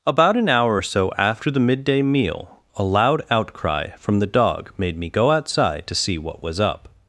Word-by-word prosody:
About 160 Hz, +7 st, +5 dB
an 235 Hz, -4 st, +1 dB
hour 120 Hz, -3 st, +3 dB
or 95 Hz, -, 0 dB
so 95 Hz, +1 st, -1 dB
after 110 Hz, +9 st, 0 dB
the 140 Hz, -, -1 dB
midday 135 Hz, +3 st, +2 dB
meal, 140 Hz, -2 st, -2 dB
a 100 Hz, -, -3 dB
loud 105 Hz, +11 st, +2 dB
outcry 110 Hz, -2 st, -1 dB
from 105 Hz, -1 st, 0 dB
the 105 Hz, -, +1 dB
dog 100 Hz, -, 0 dB
made 90 Hz, -4 st, -4 dB
me 85 Hz, -1 st, -7 dB
go -, -, +2 dB
outside 155 Hz, -1 st, 0 dB
to -, -, -7 dB
see 95 Hz, -5 st, 0 dB
what 80 Hz, +1 st, -10 dB
was 80 Hz, +2 st, -7 dB
up. 105 Hz, -1 st, -2 dB
115 Hz, 205 wpm, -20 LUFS, 95-140 Hz, -, About